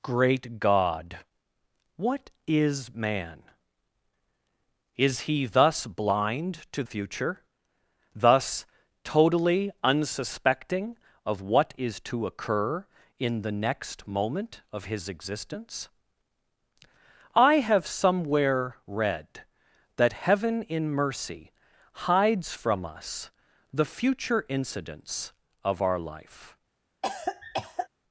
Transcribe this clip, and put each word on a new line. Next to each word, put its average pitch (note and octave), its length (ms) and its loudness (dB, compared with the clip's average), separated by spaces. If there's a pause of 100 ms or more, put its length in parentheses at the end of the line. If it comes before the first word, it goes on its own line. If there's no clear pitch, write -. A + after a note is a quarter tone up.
Great B2 560 0
God! F2 600 2 (760)
what A#3+ 360 -4 (160)
is D3 440 0
man? G2 520 -4 (1500)
Is C3 260 2
he D3 240 -2
thus C3+ 400 4
blind G#2+ 880 -2
to C#3 120 -6
future, A2+ 600 -6 (720)
thus B2 520 4 (360)
totally F3 680 4 (120)
unsuspecting D3+ 1160 0 (260)
of G2+ 160 -2
what A2 380 2
is A#2+ 220 -6
to A2+ 260 -6
occur A#2 580 -4 (340)
in A#2 220 -2
the G#2 100 -4
next G#2+ 560 -4
moment A2 540 -4 (100)
of G2 140 -8
his G2 240 -6
existence? G2+ 800 -12 (1500)
I C4+ 200 8
have A3 320 4
somewhere C#3+ 920 2 (100)
read, G2+ 580 -4 (520)
that A#2+ 160 4
heaven A3+ 500 0
in D#3+ 280 -2
mercy C3 600 -4 (540)
hides G3 480 2
from G2 320 -2
us - 460 -12 (420)
the D3 140 2
future - 640 -2
incidents F2+ 840 -6 (320)
of G2 160 0
our F#2 180 2
life. - 600 -14 (1500)